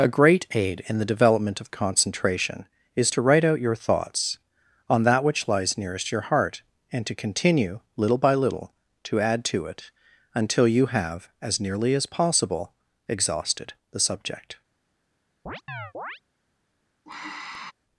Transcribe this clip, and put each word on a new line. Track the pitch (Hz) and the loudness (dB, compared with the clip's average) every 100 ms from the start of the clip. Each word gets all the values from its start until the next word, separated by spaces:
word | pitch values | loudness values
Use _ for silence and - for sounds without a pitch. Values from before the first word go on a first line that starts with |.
A | 131 | 2
great | 120 147 180 - | 6 6 6 2
aid | 113 95 87 - | -2 -2 -4 -4
in | 110 | -2
the | |
development | 107 107 120 110 104 101 | 0 6 6 6 0 -6
of | - | -12
concentration | - 101 95 101 - 98 92 - - - _ _ | -4 0 0 0 0 0 0 -4 -6 -16 _ _
is | - 120 | -2 0
to | - | 2
write | 123 156 | 6 6
out | 160 151 | 4 2
your | 120 | 0
thoughts | 113 - 85 - - - - _ _ _ _ - | -2 2 0 0 -6 -6 -8 _ _ _ _ 0
on | 117 | 2
that | 117 127 | 4 4
which | 147 147 - | 2 -2 0
lies | 101 92 - | 0 0 -4
nearest | 95 92 - | -6 -6 -4
your | 110 | -6
heart | - 147 90 - _ _ _ | 0 0 0 -6 _ _ _
and | 127 | -8
to | 110 | -6
continue, | 110 107 95 175 160 92 98 _ - | -6 -6 0 2 4 0 -4 _ -2
little | 107 127 | 2 4
by | 135 | 2
little, | 139 131 95 - _ _ _ | 2 0 -4 -12 _ _ _
to | - 107 | -4 0
add | 110 117 | 0 -2
to | - 101 | -2 -4
it | 80 - - _ _ _ _ | -4 -12 -18 _ _ _ _
until | 120 110 - 117 | -4 0 4 4
you | 117 | 4
have | 131 113 82 85 - _ | 2 0 -4 -8 -14 _
as | 131 - | -6 -4
nearly | 98 101 117 | -4 -2 0
as | 139 - | -2 -4
possible | - 170 - 110 82 87 _ _ _ - | -2 0 0 -2 -4 -6 _ _ _ -8
exhausted | 104 - 80 - - - - _ | -4 -2 -4 -4 -8 -8 -18 _
the | 101 | -4
subject. | - 95 - - _ - _ _ _ _ _ _ _ _ - - - 123 107 - 269 - _ _ _ _ _ _ _ _ - - - - - - - _ _ | -4 -4 -10 -14 _ -20 _ _ _ _ _ _ _ _ -16 -14 -14 -14 -12 -14 -14 -16 _ _ _ _ _ _ _ _ -20 -16 -14 -14 -14 -14 -16 _ _